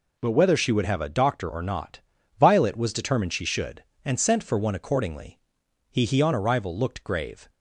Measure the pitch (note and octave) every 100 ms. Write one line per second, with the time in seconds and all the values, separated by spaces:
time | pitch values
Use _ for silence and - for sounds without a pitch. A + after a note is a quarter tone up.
0 | _ _ A#2+ A2+ F#3 D#3 - G#2 F#2+ F#2
1 | D2+ D#2 C3+ - E2+ D#2+ F2+ F2+ - -
2 | _ _ _ _ D#3+ G3+ A2+ A2 A#2 A#2+
3 | - B2+ F#2 - E2 - C#2+ - _ _
4 | C#3 B2+ - A3+ - A2 G#2+ F#2+ - C#3
5 | F#2 D2 - _ _ _ _ _ _ -
6 | A#2 C3+ D#3 C3 G2+ B2 G2 E2+ B2+ -
7 | - F2 C2 G1+ - _